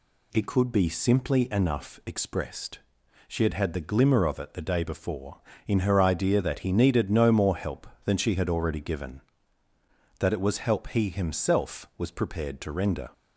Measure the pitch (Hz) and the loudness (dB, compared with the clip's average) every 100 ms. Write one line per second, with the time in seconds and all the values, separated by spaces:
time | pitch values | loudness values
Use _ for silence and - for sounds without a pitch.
0 | _ _ _ 113 - 127 123 110 85 - | _ _ _ -2 0 0 2 2 2 0
1 | - 131 127 135 123 101 90 73 - - | 2 2 4 0 2 0 0 -2 -6 -14
2 | - - - 95 76 - - - _ _ | -10 -10 -6 -6 -6 -10 -14 -16 _ _
3 | _ _ _ - 110 85 95 85 80 104 | _ _ _ 0 0 2 -2 -2 -2 2
4 | 139 127 82 71 71 - 82 87 82 76 | 4 4 2 -2 -10 -8 -2 -2 -2 -6
5 | - 71 67 - - - - 98 95 98 | -8 -8 -10 -18 -20 -18 0 0 4 4
6 | 92 87 98 101 87 71 92 95 135 120 | 4 2 2 2 0 -4 0 4 4 4
7 | 98 110 117 110 98 87 80 69 - - | 2 4 6 6 4 0 -6 -10 -14 -8
8 | - 98 - 92 87 85 82 76 73 76 | -2 0 0 0 0 0 0 -4 -6 -6
9 | 67 65 _ _ _ _ _ _ _ _ | -6 -12 _ _ _ _ _ _ _ _
10 | _ _ 95 95 101 - - 107 - 120 | _ _ 0 2 -2 -2 -2 -2 0 -2
11 | 104 92 85 - - 147 69 - - - | -2 -2 -4 -2 0 0 -2 -12 -18 -8
12 | 87 - 110 85 73 67 - 78 101 76 | -8 -4 -6 -4 -6 -6 -8 -2 -2 -2
13 | 62 _ _ | -8 _ _